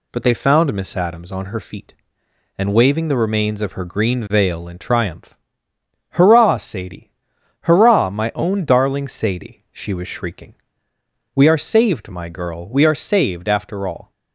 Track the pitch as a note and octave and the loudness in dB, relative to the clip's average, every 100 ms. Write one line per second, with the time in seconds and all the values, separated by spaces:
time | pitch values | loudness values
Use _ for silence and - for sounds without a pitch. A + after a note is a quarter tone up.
0 | _ A#2+ B2 A#2+ C#3 D3+ D#3+ G2+ F#2+ G2 | _ -2 -2 0 2 2 2 -2 -6 -4
1 | F2 E2+ F2 F#2+ F#2+ A2 - G#2 - _ | -6 -6 -10 -8 -6 -8 -8 -14 -14 _
2 | _ _ _ _ _ - G2 G#2 B2+ C#3+ | _ _ _ _ _ -6 0 4 4 2
3 | D#3+ C3 A2 A2 G#2+ G#2+ G#2 - F2 G2+ | -2 0 0 0 -2 -2 -6 -6 -6 0
4 | A2+ B2 G#2 G#2 F#2+ E2 F2 F2 - A#2+ | 0 0 0 2 2 -2 -8 -14 -2 -2
5 | G#2 D2 - _ _ _ _ _ _ _ | 0 -6 -18 _ _ _ _ _ _ _
6 | _ - F#3 A#3 G#3+ A#2+ - G2+ F#2 - | _ 2 6 6 4 0 -4 -8 -8 -12
7 | _ _ _ _ _ _ - F3 A#3 F#3+ | _ _ _ _ _ _ 2 6 6 6
8 | G2 G#2 A2 - E3+ G3+ D3+ B2+ C3+ C#3 | 2 -2 -4 -2 -2 -2 2 2 2 -2
9 | C#3 - G#2+ F2 - - _ - - F2+ | -6 -4 -2 -2 -8 -20 _ -12 -6 -6
10 | F2+ - F2+ - D#2 _ _ _ _ _ | -6 -8 -8 -10 -20 _ _ _ _ _
11 | _ _ _ - D3 D#3+ - A3 A#3 C3+ | _ _ _ 2 4 4 0 2 2 -2
12 | - F2+ E2+ E2+ F2 E2+ F2+ B2+ D#3 D3+ | -6 -10 -10 -6 -6 -6 -4 2 2 0
13 | - G3+ A#2+ F2 F#2+ G#2 - G2+ F#2+ D#2+ | -2 0 0 -2 -2 -2 -2 -6 -6 -8
14 | - _ _ | -16 _ _